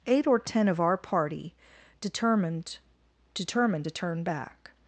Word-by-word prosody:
Eight 265 +5 +4
or 255 -5 +6
ten 225 -2 +1
of 180 -3 +2
our 170 +2 +4
party 165 -3 -2 0.5
determined 200 -6 0 0.6
determined 200 -4 0
to 160 - -5
turn 170 0 -4
back. 170 -3 -7
185 Hz, 135 wpm, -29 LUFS, 165-230 Hz, 0.6 s, or